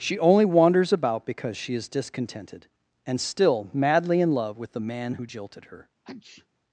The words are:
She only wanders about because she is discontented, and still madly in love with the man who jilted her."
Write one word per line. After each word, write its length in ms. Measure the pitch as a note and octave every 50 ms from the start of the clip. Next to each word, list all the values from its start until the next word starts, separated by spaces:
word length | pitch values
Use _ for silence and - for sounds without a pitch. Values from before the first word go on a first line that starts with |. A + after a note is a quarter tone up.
She 160 | - - F#3+
only 280 | G3+ E3 E3+ F#3+ G#3 G#3+
wanders 460 | F#3+ E3+ E3+ E3 E3+ F3+ F#3 F#3 E3+
about 360 | G3+ F3 C#3 B2 A2+ A2+ _
because 280 | - A#2 - - A#2+ G#2
she 200 | - - - B2
is 120 | A#2 A2
discontented, 760 | - - C#3 B2+ - - - B2 - - A2 F#2 - - F2+ _ _ _ _ _ _ _ _ _
and 160 | - B2+ B2
still 480 | - - - - G3 E3+ C3 G#2+ G2+ G2
madly 480 | - C#3 C#3 C#3+ D#3 E3+ E3+ F3 F3 F3
in 140 | F3 E3 D3
love 240 | B2 A2+ G#2+ G#2+
with 160 | A2+ A#2 -
the 80 | _ A#2+
man 360 | G#2+ A2+ A#2+ A#2+ A#2+ B2 B2
who 120 | B2 B2
jilted 400 | A2+ A#2 A2 G2+ - - - - -
her." 180 | F2+ E2 - _ _ _ _ - - A#3 _ - - - _ _ _ _ _ _